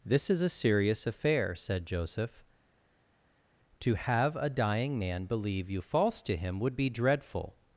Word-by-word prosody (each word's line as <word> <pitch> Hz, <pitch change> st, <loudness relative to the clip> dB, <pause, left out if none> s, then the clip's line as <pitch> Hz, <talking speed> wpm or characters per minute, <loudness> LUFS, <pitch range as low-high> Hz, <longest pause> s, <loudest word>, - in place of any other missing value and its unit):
"This 140 Hz, -, +3 dB
is 180 Hz, -3 st, +3 dB
a 180 Hz, -, +3 dB
serious 110 Hz, -7 st, +3 dB
affair," 115 Hz, -, +1 dB
said 90 Hz, +1 st, -4 dB
Joseph. 95 Hz, +7 st, -4 dB, 1.4 s
"To 120 Hz, -, +2 dB
have 125 Hz, +7 st, +1 dB
a 145 Hz, -, -1 dB
dying 125 Hz, 0 st, 0 dB
man 90 Hz, -1 st, -4 dB
believe 100 Hz, -4 st, -3 dB
you 95 Hz, -2 st, -4 dB
false 215 Hz, -, +2 dB
to 105 Hz, -, -1 dB
him 90 Hz, +3 st, -5 dB
would 125 Hz, +2 st, -1 dB
be 135 Hz, -1 st, +1 dB
dreadful! 130 Hz, +4 st, -1 dB
115 Hz, 155 wpm, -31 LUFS, 95-135 Hz, 1.4 s, This